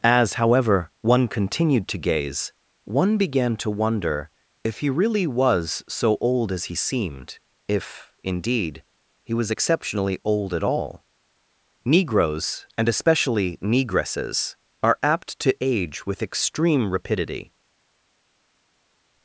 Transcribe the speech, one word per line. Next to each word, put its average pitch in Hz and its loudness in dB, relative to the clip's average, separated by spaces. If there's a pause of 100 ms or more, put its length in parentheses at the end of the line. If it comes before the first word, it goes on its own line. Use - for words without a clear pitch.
As, 120 4
however, 117 2 (100)
one 123 4
continued 117 0
to - -6
gaze, 76 -2 (320)
one 185 0
began 131 0
to - -4
wonder 101 -2 (320)
if 113 -4
he 147 0
really 190 0
was 117 0
so 107 0
old 120 0
as 92 -4
he 87 -8
seemed, 80 -6 (300)
if, - -4 (100)
indeed, 90 -4 (400)
he 113 -6
was 117 -2
exceptionally 101 -2
old 104 0
at 82 -2
all. 104 -4 (840)
Negroes, 110 2 (100)
and 117 2
especially 110 2
negresses, 90 -2 (280)
are 113 4
apt 156 -2
to 135 2
age 104 -2
with 98 -4
extreme 135 0
rapidity. 82 -4 (1700)